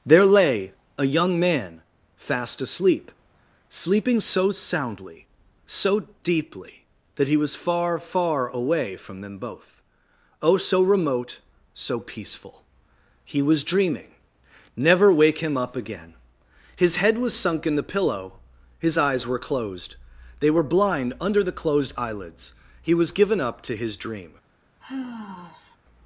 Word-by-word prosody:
There 165 +6 +7
lay 180 - +4 0.3
a 140 - 0
young 170 +5 +1
man, 125 - -1 0.3
fast - - -1
asleep, - - +1 0.6
sleeping 215 +5 +1
so 190 0 +6
soundly, 125 - -3 0.4
so 200 +1 0 0.2
deeply, 155 - -4 0.3
that 140 - 0
he 150 - +2
was 150 -1 +1
far, 175 -1 -2
far 165 -6 -2
away 125 - -3
from 95 -1 -15
them 100 -1 -12
both. - - -13 0.6
Oh, 165 +5 +4
so 185 0 +3
remote, 155 -11 0 0.3
so - - -2
peaceful. - - -7 0.6
He 140 - -2
was 150 +1 +3
dreaming. 180 +3 0 0.6
Never 180 - +5
wake 155 -1 +4
him 155 -4 -3
up 125 +1 -5
again. 95 -9 -10 0.6
His 175 -2 +3
head 215 +5 +2
was 245 -2 +2
sunk 165 -4 +4
in 155 -2 0
the 145 - -1
pillow, 95 - -4 0.4
his 165 0 +2
eyes 135 -6 +1
were 125 0 -2
closed; 110 - -7 0.4
they 150 - +2
were 165 +2 +2
blind 165 -6 0
under 205 +3 +1
the 180 - -4
closed 145 -5 -1
eyelids. 105 -8 -8 0.3
He 170 - +1
was 170 -1 +2
given 205 +3 +2
up 120 -3 -5
to 125 - -4
his 110 -3 -6
dream. 100 -8 -9
155 Hz, 135 wpm, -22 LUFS, 125-180 Hz, 0.6 s, There